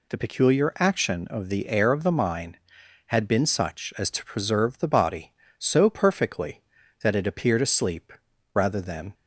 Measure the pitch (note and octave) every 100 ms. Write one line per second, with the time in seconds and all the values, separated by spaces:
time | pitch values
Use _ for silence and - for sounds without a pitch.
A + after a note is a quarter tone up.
0 | _ A2+ G#2+ - B2+ C3+ D3 - F#3 F#3+
1 | - F2 F2 A2+ F#2 G2 - G#2+ A2 C#3+
2 | F3 E3 F#2+ E2+ E2+ - _ - - _
3 | _ A2+ G#2+ A2+ D#3+ - E2 - - -
4 | G2 - - G#2+ G2+ G#2+ A2+ - D#3+ C3
5 | E2 E2+ - _ _ _ - D3+ G#3 -
6 | G3 - B2 - D2+ - _ _ _ _
7 | A2 G2+ F#2+ - A#2+ A2+ C3+ - G#2 E2
8 | _ - _ _ _ G#2 G2 G2+ F2+ E2
9 | F2+ -